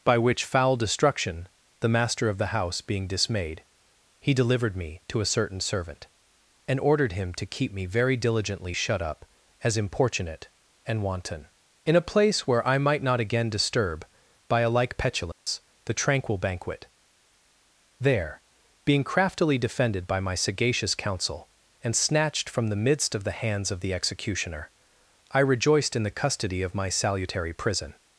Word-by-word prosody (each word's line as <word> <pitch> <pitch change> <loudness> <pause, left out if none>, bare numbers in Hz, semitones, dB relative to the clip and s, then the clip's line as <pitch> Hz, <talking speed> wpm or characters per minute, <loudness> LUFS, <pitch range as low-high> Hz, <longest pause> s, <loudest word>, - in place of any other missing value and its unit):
By 125 -2 +6
which 120 +1 +3
foul 130 0 +4
destruction, 90 -4 +1 0.3
the 115 - +1
master 115 0 +2
of 105 -3 -2
the 110 - 0
house 90 0 -2
being 95 -3 -4
dismayed, 95 -4 -1 0.6
he 140 - +2
delivered 125 -5 +2
me 85 -1 -9
to 115 - -1
a 100 - -1
certain 100 -2 0
servant, 85 -5 -4 0.6
and 130 0 +1
ordered 145 -3 +3
him 90 -1 -6
to 95 - -5
keep 130 +6 -4
me 95 -1 -7
very 120 +7 +2
diligently 105 -6 -2
shut - - 0
up, - - -7 0.4
as 120 -2 +1
importunate 95 -4 -1 0.4
and 110 -2 -2
wanton, 90 -5 -6 0.4
in 155 +3 +6
a 175 - +1
place 210 -7 +4
where 120 -3 +3
I 130 +1 +4
might 145 0 +2
not 125 -1 +2
again 115 +1 0
disturb, 105 -5 0 0.4
by 115 0 +3
a 115 - +3
like 120 +1 +1
petulance, 85 -10 -3 0.2
the - - -3
tranquil 130 -7 +1
banquet 90 -2 -5 1.1
There, 125 - +1 0.4
being 145 -2 +4
craftily 180 -5 +2
defended 110 -6 -1
by 95 0 -1
my 95 -1 -3
sagacious 110 +2 +1
counsel, 95 -4 -3 0.3
and 115 -1 -2
snatched 155 +4 +3
from 120 -3 -2
the 105 - -2
midst 135 +2 +2
of 100 - -6
the - - -1
hands 100 -4 -2
of 95 -3 -6
the 95 -1 -3
executioner, 90 - -3 0.6
I 135 - +4
rejoiced 140 +2 +4
in 120 -3 -1
the 105 - -2
custody 110 -9 -1
of 95 -2 -4
my 95 -2 -2
salutary 95 -3 -1
prison. - - -3
110 Hz, 160 wpm, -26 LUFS, 95-130 Hz, 1.1 s, By